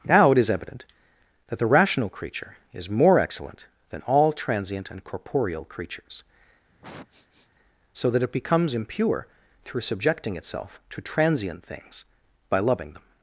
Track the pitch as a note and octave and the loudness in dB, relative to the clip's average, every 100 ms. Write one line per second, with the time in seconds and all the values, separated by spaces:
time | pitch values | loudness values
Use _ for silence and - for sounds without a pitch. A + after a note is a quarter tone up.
0 | - F3+ D#3 C3 A2 F#2 - - - _ | 6 6 8 6 4 0 -4 -16 -20 _
1 | _ _ _ _ _ A2+ A2+ C#3+ F#3+ - | _ _ _ _ _ -4 4 4 4 0
2 | G#2 - D#2+ - - - _ - F2 G#2+ | -4 -6 -12 -10 -14 -20 _ -14 -6 4
3 | E3+ E3+ D#2+ - C#2 - - _ _ E2+ | 6 6 2 -4 -10 -16 -20 _ _ -12
4 | - C#3 D#3 D3+ - G#2+ F#2+ G2 F#2+ F#2+ | 0 4 4 0 -4 -4 -4 -8 -8 -14
5 | - - - C#3+ G#2 D#2+ - - F2 - | -12 -12 -4 -2 -2 -4 -10 -12 -12 -12
6 | _ - _ _ _ _ _ _ - - | _ -20 _ _ _ _ _ _ -18 -18
7 | - _ _ _ _ _ _ _ _ - | -20 _ _ _ _ _ _ _ _ -4
8 | B2+ A#2+ B2 C3 - E3 E3+ A#2+ G#2+ - | 0 0 0 -4 0 2 2 -2 -6 -2
9 | A3 C2+ - _ _ _ - B2 - G2+ | 0 0 -6 _ _ _ -8 -8 -4 0
10 | C3 D#3+ - F2 - - - - _ - | 0 0 -6 -8 -8 -10 -12 -18 _ -14
11 | - - D#3+ D3 G2 E2 _ D2+ - - | -6 0 2 2 -2 -10 _ -16 -14 -18
12 | - _ _ _ _ F#2+ A2 B2 D2+ D2 | -18 _ _ _ _ 0 2 0 -4 -16
13 | _ _ | _ _